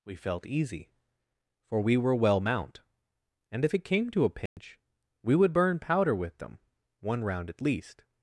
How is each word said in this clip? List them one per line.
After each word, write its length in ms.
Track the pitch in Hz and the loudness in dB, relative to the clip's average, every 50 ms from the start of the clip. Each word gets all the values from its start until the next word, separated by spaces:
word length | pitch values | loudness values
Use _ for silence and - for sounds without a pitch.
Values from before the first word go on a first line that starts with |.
| _ | _
We 120 | 104 95 | -14 -14
felt 300 | - - 98 87 87 - | -8 -4 -4 -4 -4 -6
easy, 460 | - 131 156 156 120 95 78 - _ _ _ _ _ _ _ _ _ _ _ _ _ _ _ _ | -4 -2 -2 -2 -4 -6 -12 -14 _ _ _ _ _ _ _ _ _ _ _ _ _ _ _ _
for 160 | _ 113 107 | _ -2 0
we 160 | 101 110 120 | 2 4 2
were 180 | 123 120 127 131 | 4 4 2 2
well 260 | 120 113 104 101 95 | 4 4 4 4 4
mount, 400 | 95 107 127 110 73 65 _ - _ _ _ _ _ _ _ _ _ _ _ _ _ _ | 2 0 -2 -2 -4 -8 _ -20 _ _ _ _ _ _ _ _ _ _ _ _ _ _
and 140 | 107 120 139 | -4 -2 0
if 100 | 156 - | 0 0
it 100 | 190 _ | -2 _
came 240 | - 185 202 233 240 | 0 0 0 0 0
to 140 | - 190 135 | 0 0 0
a 40 | 95 | 0
pinch, 500 | - - - - _ - - - - _ _ _ _ _ _ _ _ _ - | 0 -4 -12 -12 _ -14 -20 -20 -20 _ _ _ _ _ _ _ _ _ 0
we 120 | 110 135 | 2 4
would 180 | 170 196 180 156 | 4 4 4 4
burn 260 | 175 180 185 180 160 | 2 2 2 0 -2
powder 360 | - - 165 190 196 165 113 | -2 -2 0 2 2 2 2
with 220 | 92 87 85 _ | 0 -2 -6 _
them, 220 | _ - 58 - - _ _ _ _ _ _ _ _ | _ -14 -14 -14 -20 _ _ _ _ _ _ _ _
one 220 | - 104 117 120 113 | -4 -4 -4 -2 -2
round 260 | 101 92 90 87 87 | -2 -2 -4 -6 -8
at 120 | - - | -10 -4
least. 440 | 135 147 127 90 - - - - _ _ _ _ | -2 -2 -2 -2 -6 -12 -20 -20 _ _ _ _